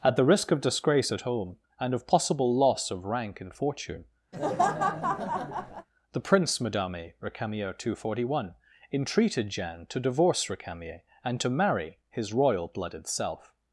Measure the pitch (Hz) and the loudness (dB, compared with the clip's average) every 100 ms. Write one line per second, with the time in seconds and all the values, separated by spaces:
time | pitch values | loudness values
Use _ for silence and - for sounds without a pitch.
0 | 131 123 131 196 - 156 131 - - 147 | 4 6 6 6 4 2 2 2 4 4
1 | - 104 127 120 90 - _ _ 127 123 | 2 -2 -2 -2 -4 -10 _ _ -2 -2
2 | - 170 - 151 123 123 135 113 - 95 | 4 2 4 2 2 6 4 4 -4 -6
3 | 95 120 107 92 92 - 143 139 - 82 | -4 -4 -4 -8 -14 -4 -4 -4 -10 -12
4 | - _ _ - 427 - 381 - 392 - | -14 _ _ -6 -4 0 0 2 -2 0
5 | 359 392 - - - - - - - _ | -4 -4 -4 -4 -4 -10 -10 -18 -20 _
6 | _ 135 - 196 160 - 113 101 92 87 | _ -8 4 4 4 -2 -2 -2 -4 -6
7 | 82 _ 107 - 113 107 98 92 117 101 | -12 _ -10 -6 -6 -4 -6 -4 -6 -4
8 | 117 110 120 147 95 - _ _ _ 139 | -4 -2 -2 -2 -4 -12 _ _ _ -4
9 | 135 - 226 - 104 101 87 85 82 - | 0 2 2 0 -4 -4 -6 -10 -8 -2
10 | 127 127 175 - - 95 - 85 80 82 | 0 4 4 4 -4 -6 -8 -10 -10 -12
11 | _ _ 127 123 123 131 196 110 80 - | _ _ -4 -2 0 2 2 0 -4 -12
12 | _ - 101 113 143 98 85 98 87 80 | _ -6 -2 2 2 2 -2 -6 -6 -8
13 | 80 - 98 80 - _ _ | -8 -4 -4 -6 -14 _ _